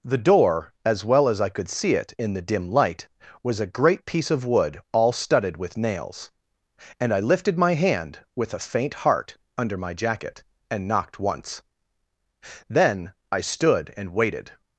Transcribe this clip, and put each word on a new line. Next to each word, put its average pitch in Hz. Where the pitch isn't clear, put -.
The 131
door, 107
as 104
well 135
as 104
I 98
could 92
see -
it 80
in 107
the 92
dim 90
light, 104
was 117
a 104
great 156
piece 165
of 127
wood 90
all 113
studded 101
with 87
nails; 104
and 117
I 98
lifted 170
my 175
hand 120
with 113
a -
faint 127
heart 104
under 110
my 90
jacket, 110
and 98
knocked 104
once. 98
Then 104
I 95
stood 117
and 95
waited. 107